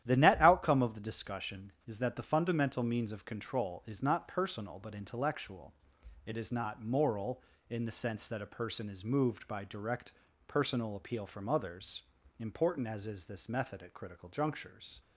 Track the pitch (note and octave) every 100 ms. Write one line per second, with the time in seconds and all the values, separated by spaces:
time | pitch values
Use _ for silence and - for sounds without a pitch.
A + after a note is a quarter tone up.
0 | A#2 B2+ D#3+ F3 D#3+ F3+ - C3+ B2 G#2+
1 | G#2 - - G2 - F#2+ G2+ _ - G#2+
2 | B2 A#2 - D#3 E3+ E3 C#3 B2+ A#2+ A#2+
3 | A2 G#2+ - G#2+ - C3 G2 F2+ - G2+
4 | C#3 E3+ - - F#3 - G2+ F2+ A2 G2+
5 | G2+ A#2+ C#3+ D3 - F#2 D2 - _ _
6 | - - - A2 G#2+ B2 A2 G#2+ A2+ C3
7 | D3 G#2 G#2 B2+ - _ _ A#2 A2+ -
8 | A#2+ G#2+ - A2 G2+ - A2+ - G#2 F#2+
9 | G2+ C#3 B2+ A#2 - G#2 G2 G#2+ G#2+ B2
10 | - - _ _ - D3 C#3 B2 A2 G2+
11 | - A#2 G2 G#2 G2+ D3+ F#2+ F2 - -
12 | _ _ - - A2+ - E3 E3 A#2 A2
13 | G#2+ G2+ - G2 - B2 C#3+ F#2+ F2+ -
14 | F#2 F2 F2 - D3+ D3 - G#2 - -
15 | _